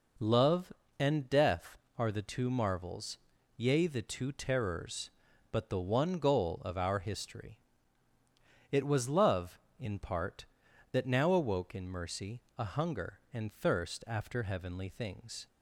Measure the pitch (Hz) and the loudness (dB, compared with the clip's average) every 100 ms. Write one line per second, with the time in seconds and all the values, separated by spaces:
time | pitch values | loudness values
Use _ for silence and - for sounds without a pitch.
0 | _ - 107 117 135 180 180 - _ - | _ -4 4 6 6 4 -2 -18 _ -2
1 | 143 151 127 139 147 82 - - _ - | 2 2 4 6 6 4 -4 -20 _ -2
2 | 113 104 104 - 127 127 104 90 87 98 | 0 0 -4 -2 0 2 0 0 -4 -8
3 | - - _ _ _ - 120 147 175 131 | -8 -12 _ _ _ -2 2 4 2 -2
4 | - - 127 - - 131 101 85 - - | -6 -6 -6 -4 -2 0 0 -2 -6 -10
5 | - _ _ _ _ 113 - 98 90 117 | -12 _ _ _ _ -4 -2 -2 2 2
6 | 160 180 139 139 85 85 95 90 92 101 | 2 2 4 4 2 -2 -6 -2 0 0
7 | 98 95 - 107 - 107 _ _ _ _ | -2 -6 -8 -12 -16 -18 _ _ _ _
8 | _ _ _ _ _ - _ 143 139 143 | _ _ _ _ _ -20 _ 0 2 0
9 | 123 156 208 92 87 - _ _ 113 101 | 2 4 4 4 -2 -14 _ _ -6 -6
10 | - 90 87 - - _ _ - _ 131 | -4 -2 -2 -8 -20 _ _ -20 _ -2
11 | 131 127 160 185 135 92 90 98 92 92 | 2 2 4 4 2 0 -2 -8 -6 -6
12 | 85 - 98 120 _ - 107 135 170 117 | -6 -6 -8 -10 _ -8 -4 -2 -2 -4
13 | - - _ 120 110 - 175 101 85 - | -6 -10 _ -6 -6 -2 0 0 -2 -8
14 | - 113 - 123 98 95 90 90 95 - | -6 -6 -4 -4 -2 -4 -4 -6 -8 -6
15 | 113 - 113 - - _ | -8 -8 -12 -14 -14 _